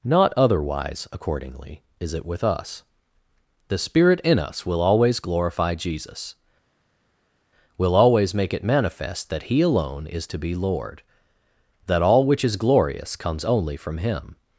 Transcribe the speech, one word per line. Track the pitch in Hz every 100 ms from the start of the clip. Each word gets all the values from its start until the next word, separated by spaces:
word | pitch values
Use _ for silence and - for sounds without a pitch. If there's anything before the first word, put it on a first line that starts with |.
Not | 120 170 190
otherwise, | - 131 90 71 71 69 - -
accordingly, | - - 73 65 65 67 80 _ _
is | 85
it | 80
with | 82 87
us. | 113 - - - _ _ _ _ _ _ _ _ _
The | 98
Spirit | - 160 175 180
in | 160 131
us | 73 -
will | 92 85
always | 90 107 120 120
glorify | - 85 87 - 85
Jesus, | 85 - 78 - - - - _ _ _ _ _ _ _ _ _ _ _ _ _ -
will | 92
always | 92 - 113 98
make | 101 95
it | 92
manifest | 101 139 95 - 71 92 -
that | 80
He | - 131
alone | 175 113 71 71 78
is | 82 -
to | 82
be | 85
Lord, | 87 95 90 52 - _ _ _ _ _ _ _ _ -
that | 87
all | 87 123
which | 139 143
is | 123 95
glorious | 110 135 76 - - -
comes | 85 80
only | - 120 78 71
from | - 82
Him. | 117 95 65 - _